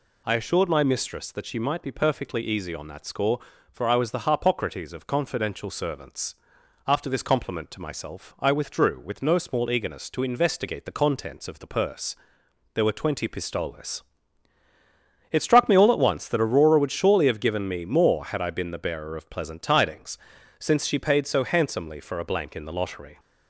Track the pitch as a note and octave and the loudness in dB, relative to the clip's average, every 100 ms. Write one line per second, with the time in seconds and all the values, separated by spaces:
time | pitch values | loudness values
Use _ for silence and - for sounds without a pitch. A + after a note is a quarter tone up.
0 | _ _ - A#2 - F3 F#3 D#3 C#3+ B2+ | _ _ -2 -2 2 2 4 4 4 0
1 | - D#2 - - - A#2 A#2+ E3+ C#3 - | -2 -8 -8 -10 -6 -4 -4 -4 -8 0
2 | D#3 - - A#2 A#2 G#2+ F2+ D#2 D2+ D2 | 0 0 -4 -4 -2 -2 -2 -8 -10 -12
3 | - - G#2 A#2+ - _ _ _ A#2 A#2+ | -12 -2 0 0 -4 _ _ _ 2 2
4 | A#2 A#2+ D#3 D3+ F#3 - F#2+ - D2+ E2 | 2 -2 0 2 2 2 -4 -4 -10 -12
5 | - C#3+ C#3 A#2+ G#2+ G2 G2+ - F2 C#2+ | -2 -2 -2 -2 -4 -4 -10 -6 -6 -6
6 | C#2 - - - _ _ _ _ - C#3 | -12 -10 -10 -12 _ _ _ _ 0 0
7 | C3 B2+ - C3 - F2 D#2+ - D#2 - | 0 -4 0 0 0 -8 -10 -10 -10 -8
8 | D#2 F2 - - C#3 C#3+ D3 - B2 C2+ | -12 -14 -18 -2 0 0 -2 2 0 0
9 | C#2+ - C#3 F3 - B2 A#2+ A#2+ G2+ C#2 | -10 -4 0 0 0 -2 0 -2 -2 -8
10 | - - C3 B2 D#3+ - F#2 D2+ - - | -8 -4 -4 0 -2 0 -6 -6 -8 0
11 | D3 C3+ F2+ - - E2+ - A#2+ E2+ - | 0 2 -6 -10 -14 -14 -4 -2 -2 -4
12 | - - _ _ _ _ _ - G#2+ - | -12 -12 _ _ _ _ _ 0 0 2
13 | D#3 C#3+ C3 - - F#2+ D#2 C#2+ - - | -2 -2 -4 -6 -6 -4 -4 -8 -12 -12
14 | _ _ _ _ _ _ _ _ _ _ | _ _ _ _ _ _ _ _ _ _
15 | _ _ _ D#3 - A#3+ A#3+ F#3+ G#3 G#3 | _ _ _ -2 6 6 8 6 6 6
16 | B2 D#2+ - A2+ A2+ C3 D3+ D#3 C#3 - | 2 2 -2 0 4 6 6 6 4 2
17 | F#3+ G3+ C#3 A2 A2+ G#2+ G2 F2+ E2+ C#3+ | 4 6 4 2 0 0 -2 -4 0 2
18 | E3+ D#2+ D2 G2+ F2 E2+ F2 E2+ F2 D#2+ | 4 2 -2 -4 -4 -4 -6 -4 -6 -6
19 | D#2 D#2+ _ F#2 D#2 D#2+ - D3+ F#2 D2+ | -6 -10 _ -8 -8 -8 2 2 2 -2
20 | - - - - - _ - D3+ - D3 | -14 -16 -18 -20 -20 _ 0 0 2 -2
21 | - D3 C#3+ C#3+ B2+ F3 D3 - D#2+ D2+ | 2 0 2 -2 2 0 0 -2 -8 -12
22 | - F2 E2+ F2+ D2 F2 D#2 E2+ F#2 - | -8 -6 -2 -4 -4 -10 -6 -4 -4 -4
23 | C#2+ - _ _ | -16 -20 _ _